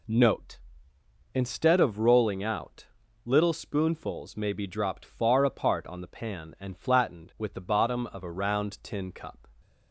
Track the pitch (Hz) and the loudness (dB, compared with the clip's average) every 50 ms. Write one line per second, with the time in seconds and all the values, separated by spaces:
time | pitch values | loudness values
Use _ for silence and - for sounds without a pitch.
0 | _ - 110 117 123 113 92 - - - - - - - - - - - _ _ | _ 2 4 6 6 6 6 2 -6 -20 -20 -20 -20 -20 -20 -20 -20 -20 _ _
1 | _ _ _ _ _ _ _ 131 127 - - - - 160 165 180 160 120 104 107 | _ _ _ _ _ _ _ -2 -2 -2 -4 0 4 4 6 6 4 2 2 2
2 | 110 117 120 123 117 107 98 95 98 110 107 82 - - _ - - _ _ _ | 4 6 6 6 4 2 0 -2 -2 -4 -4 -4 -8 -12 _ -20 -20 _ _ _
3 | _ _ _ _ _ 117 127 151 170 170 165 - - _ - 147 156 160 165 - | _ _ _ _ _ 2 2 4 4 2 -2 -4 -8 _ -2 0 0 0 -2 -4
4 | - 104 87 78 73 98 - 107 107 104 101 98 101 95 90 104 104 95 92 - | -6 -8 -6 -6 -10 -10 -8 -4 -4 -4 -2 -4 -6 -6 -4 -4 -4 -4 -4 -8
5 | - - - - 117 113 123 135 139 135 - - - 123 98 85 82 - 87 90 | -14 -20 -6 -2 2 2 4 4 2 0 -2 -2 0 0 0 0 -4 -8 -10 -10
6 | 90 - - - 117 110 101 85 80 80 78 _ 98 98 92 _ - - 127 127 | -12 -12 -12 -10 -8 -8 -8 -8 -10 -14 -14 _ -10 -10 -10 _ 0 2 2 2
7 | 120 - 87 85 82 87 _ - 110 101 - - 90 95 107 104 113 117 123 123 | 2 0 -6 -16 -18 -20 _ -8 -8 -8 -8 -10 -4 -2 0 0 2 0 -2 -4
8 | 120 - - 98 90 87 85 90 98 101 104 104 104 101 - - - - 110 101 | -6 -8 -8 -10 -10 -8 -6 -4 -2 -2 0 -2 -2 -4 -8 -10 -12 -8 -6 -6
9 | 92 92 - - - - - - - - - - _ _ _ _ _ _ | -6 -8 -10 -12 -14 -14 -14 -18 -20 -20 -20 -20 _ _ _ _ _ _